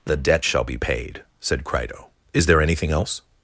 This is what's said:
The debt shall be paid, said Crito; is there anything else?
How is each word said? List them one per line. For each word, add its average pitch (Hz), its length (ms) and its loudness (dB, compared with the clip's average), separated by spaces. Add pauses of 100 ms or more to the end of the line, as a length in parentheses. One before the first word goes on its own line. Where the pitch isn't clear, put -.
The 76 120 0
debt 78 280 2
shall - 220 0
be 60 140 -6
paid, - 460 -4 (180)
said 71 240 -4
Crito; - 440 -6 (240)
is 80 140 2
there 80 140 6
anything 78 300 2
else? - 300 -2 (220)